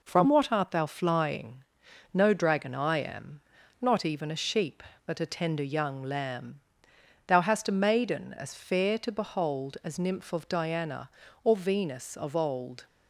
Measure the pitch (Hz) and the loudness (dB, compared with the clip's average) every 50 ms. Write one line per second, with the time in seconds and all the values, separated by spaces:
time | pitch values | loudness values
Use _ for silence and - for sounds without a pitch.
0 | _ - - - 269 269 285 302 269 - 233 208 185 - - 170 156 147 - - | _ 4 4 6 6 8 6 6 4 4 0 0 0 0 0 -2 -2 -2 -4 -2
1 | 180 170 165 165 160 147 139 - - 113 120 131 - _ _ _ _ - - - | 0 0 2 2 0 -2 -4 -6 -8 -12 -16 -18 -20 _ _ _ _ -20 -20 -20
2 | - _ - 180 196 214 208 170 175 160 156 143 - 139 127 135 139 156 165 151 | -20 _ 0 2 4 4 4 4 4 2 2 2 -2 -6 -6 -2 0 0 0 0
3 | - - - - - - 147 143 _ _ _ - - _ _ _ 247 254 233 180 | -2 -4 -10 -12 -14 -14 -16 -18 _ _ _ -20 -20 _ _ _ 0 0 2 2
4 | - 165 156 143 156 151 156 143 - - - 220 190 135 - _ - - - _ | 0 -2 -4 -4 -6 -6 -6 -4 -4 -2 0 0 -2 -2 -6 _ -20 -20 -20 _
5 | _ - 165 - 170 - - - 175 165 160 147 143 139 139 156 151 143 135 135 | _ -8 -4 -4 -4 -6 -4 -4 -2 -2 0 -2 -2 -2 -2 -2 -2 -2 -4 -6
6 | 135 135 139 143 139 131 123 123 135 120 139 139 _ _ _ _ _ _ _ - | -6 -6 -4 -4 -4 -6 -6 -8 -10 -14 -16 -18 _ _ _ _ _ _ _ -20
7 | - - _ _ _ - 185 180 170 208 220 - - - 196 190 190 208 220 240 | -20 -20 _ _ _ 6 6 8 8 6 2 2 2 0 0 2 4 4 4 4
8 | 247 202 160 - 120 131 - - 139 - - - - - 185 185 190 202 214 226 | 2 0 -2 -6 -6 -12 -10 -10 -10 -10 -10 -16 -4 0 0 2 2 2 0 -2
9 | - 240 208 220 202 - - 196 175 151 143 135 135 139 - - - 170 143 - | -4 -6 -6 -6 -6 -4 -2 -2 0 0 -2 -4 -6 -8 -10 -8 -10 -8 -4 -2
10 | 180 185 190 185 - - - 165 151 _ - 170 160 160 165 165 165 156 131 127 | -2 -2 -2 -2 -4 -6 -6 -6 -4 _ -2 -2 -2 -2 -2 -2 -4 -4 -6 -8
11 | 127 - _ - - - - _ _ 226 226 196 175 196 196 202 196 151 127 131 | -10 -14 _ -20 -20 -20 -20 _ _ 4 4 4 2 0 2 2 0 -2 -4 -8
12 | - - - - - 147 139 170 160 147 135 127 127 131 127 123 - _ _ _ | -12 -14 -10 -8 -8 -2 0 0 0 0 -2 -4 -6 -10 -12 -16 -18 _ _ _
13 | _ | _